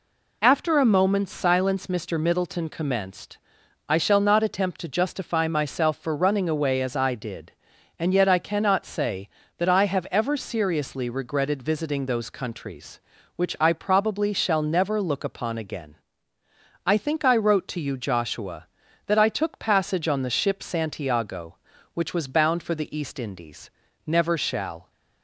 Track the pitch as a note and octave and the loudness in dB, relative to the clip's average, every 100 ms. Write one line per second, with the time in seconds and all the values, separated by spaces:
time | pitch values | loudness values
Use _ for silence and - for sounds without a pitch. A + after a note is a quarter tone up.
0 | _ _ _ _ A3+ C#4 - D4+ B3+ G3 | _ _ _ _ 4 4 2 4 6 4
1 | F#3+ G3 G3 - F3+ F3+ F#3+ F#3+ - F3+ | 4 2 -2 -2 2 2 2 -2 -2 -4
2 | - D#3+ D#3+ F3 F3+ F3+ E3 - D3 A#2+ | -2 0 2 0 -2 -4 -6 -4 -2 -2
3 | F#2+ - - - _ _ _ _ - D#3+ | -4 -12 -20 -20 _ _ _ _ -2 0
4 | - G3+ G3+ G#3+ G#3+ - F#3 - D#3+ F3 | 4 2 4 4 2 0 -4 -4 -6 -2
5 | F3+ - F3 D#3+ D#3+ D#3+ D3 - D#3 D3+ | -2 -2 -4 -2 0 0 -2 0 0 0
6 | E3 D3 F#3 G#3+ F3+ D#3 C#3 C3 C3 C3+ | -4 0 2 2 0 0 2 0 0 0
7 | C3 A#2+ A2 F2+ - _ _ _ _ _ | -2 -2 -6 -10 -12 _ _ _ _ _
8 | F3 F#3+ F#3+ F3+ - G#3 G#3+ G3 - - | 2 4 4 2 0 0 2 0 -2 -4
9 | C3 F#2+ G2 _ _ _ F3 F#3 G3+ F#3 | -2 -4 -10 _ _ _ 2 4 2 0
10 | E3+ F#3+ A3+ D4 - A3+ G3 D#3+ C#3 C3+ | 0 0 0 -4 -2 0 2 0 -2 -4
11 | A#2+ B2 B2 C#3+ C#3 C#3+ B2+ D#3 D#3 C#3+ | -4 -4 -2 -2 0 -2 -2 -2 -2 -2
12 | C3 A#2+ A#2 - B2+ - G#2 D2+ - - | 0 -2 -4 -6 -6 -6 -10 -12 -16 -20
13 | _ _ _ - F3 - D#3+ D#3+ - F#3+ | _ _ _ -4 -4 2 2 2 2 2
14 | G3+ G3 G#3 G3+ - D#3 D3+ E3 F#3+ G#3+ | 2 -2 -2 -2 0 0 2 0 2 0
15 | F#3 C#3 C3+ - A#2 A2+ G#2 F#2+ D#2 D#2 | -2 -2 -4 -4 -4 -4 -6 -8 -10 -20
16 | _ _ _ _ _ _ _ _ - G#3 | _ _ _ _ _ _ _ _ 0 0
17 | - D#4 C4+ A#3+ G#3 G3+ - F3 C#3+ C3 | 0 0 2 4 4 2 0 -6 -4 -4
18 | C#3 A#2+ A#2 - G2 D#2+ - _ _ _ | 0 0 0 -6 -6 -8 -14 _ _ _
19 | - G#3 A3 - D#4+ - - G3+ F#3 F#3 | 0 4 4 2 -4 -2 2 2 2 -2
20 | D#3+ C#3 B2+ - G3 G3 - E3 D#3 - | 0 0 0 0 -2 -2 -4 -2 -2 -4
21 | C3+ A#2+ A2+ F2+ E2 - _ _ _ - | 0 0 -2 -8 -10 -16 _ _ _ -6
22 | E3 F3 C#3 D#3 D#3 E3+ - D#3 D#3 D3+ | -2 -4 0 2 2 0 -2 -4 -4 -6
23 | C#3+ - A2 F2+ D#2+ D2+ - _ _ _ | -6 -6 -6 -8 -14 -18 -20 _ _ _
24 | - E3+ E3 E3 - A2+ F#2+ E2+ _ _ | -2 0 2 -2 -2 -4 -4 -8 _ _
25 | _ _ | _ _